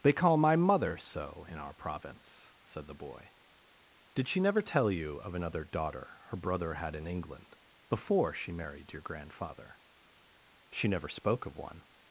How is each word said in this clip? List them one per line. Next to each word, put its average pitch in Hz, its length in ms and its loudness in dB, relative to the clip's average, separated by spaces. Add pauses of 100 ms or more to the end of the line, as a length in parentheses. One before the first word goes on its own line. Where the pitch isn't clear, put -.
"They 143 100 8
call 165 240 6
my 156 180 8
mother 165 420 4
so 78 500 -8
in 82 120 -8
our 71 140 -8
province," - 800 -10 (100)
said 76 240 -10
the 73 80 -12
boy. 71 360 -14 (840)
"Did 131 120 2
she - 120 0
never 202 220 4
tell 123 280 4
you 78 280 0
of 87 180 -6
another 82 280 -2
daughter 76 640 -4
her - 100 -6
brother 87 380 0
had 80 200 -4
in 78 100 -8
England, 85 520 -6 (320)
before 117 440 2
she - 180 -6
married 76 420 -8
your 73 100 -10
grandfather?" 76 760 -10 (920)
"She - 160 0
never 85 200 2
spoke - 380 0
of 69 100 -10
one." - 280 -10 (260)